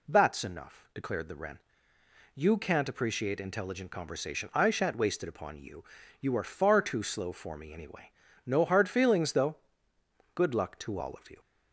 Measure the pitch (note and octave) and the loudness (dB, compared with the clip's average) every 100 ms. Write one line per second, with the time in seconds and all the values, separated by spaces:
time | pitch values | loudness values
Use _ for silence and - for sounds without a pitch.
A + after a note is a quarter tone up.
0 | - F3+ E3 - G2+ E2+ C#2 - _ - | 4 6 6 2 -6 -8 -12 -20 _ -12
1 | - F#2 D#2 D2 D#2 C#2 _ _ _ _ | -4 -4 -4 -10 -10 -12 _ _ _ _
2 | _ _ - - E3+ A3 - E3 C#3 - | _ _ -20 0 2 2 2 0 0 -2
3 | A#2 - G#2 F#2+ F#2+ G#2+ F#2+ F#2+ F#2 F#2+ | -2 0 -2 -4 -6 -6 -6 -6 -8 -10
4 | E2+ E2 - C#2+ - C#3 G3+ G#3+ F#3 B2 | -8 -8 -6 -6 -4 2 2 2 -2 0
5 | G#2+ - F2 - D2+ D2+ C#2+ D2 - - | 0 0 -8 -8 -12 -12 -14 -16 -18 -20
6 | - _ C3+ A#2+ F#2+ - G3 G#3 - A#2 | -20 _ -2 -2 -4 2 6 6 4 -4
7 | G#2 - F2+ - F2+ D2+ D#2 D#2+ D2 - | -4 -4 -6 -6 -10 -10 -12 -14 -14 -16
8 | - _ _ _ - C#3 E3 F#3+ G3 B3 | -20 _ _ _ 0 2 6 4 4 4
9 | B3+ F#3+ D#3 C#3 C#3+ D#3 _ _ _ _ | 4 4 4 2 2 -2 _ _ _ _
10 | _ _ _ - E3 A#2 G2 - - F#2+ | _ _ _ 0 2 2 -2 -6 -6 -4
11 | C2+ - - - _ _ _ | -6 -10 -16 -20 _ _ _